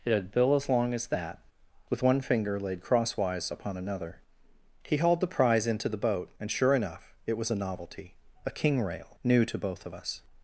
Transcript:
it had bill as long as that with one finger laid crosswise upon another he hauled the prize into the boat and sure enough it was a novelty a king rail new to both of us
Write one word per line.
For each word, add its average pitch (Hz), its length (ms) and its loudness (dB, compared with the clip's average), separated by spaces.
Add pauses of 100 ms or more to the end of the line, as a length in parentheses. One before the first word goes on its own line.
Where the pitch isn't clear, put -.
it 117 100 2
had 101 180 0
bill 127 240 4
as 139 120 -2
long 123 260 2
as 120 140 -6
that 87 320 -6 (500)
with - 140 -2
one 127 200 4
finger 104 380 0
laid 95 220 -4
crosswise 101 680 0
upon 92 280 -6
another 92 440 -6 (640)
he 147 140 -2
hauled 170 220 2
the 180 60 0
prize 117 400 2
into 110 220 -2
the 104 80 -2
boat 101 420 -2
and 104 120 -8
sure 135 240 2
enough 95 400 -4 (100)
it 113 120 -2
was 113 140 -4
a 110 40 2
novelty 92 600 -6 (300)
a - 60 -4
king 143 300 2
rail 85 440 -6
new 123 220 6
to - 120 -6
both 95 280 -6
of 87 80 -10
us - 300 -12 (200)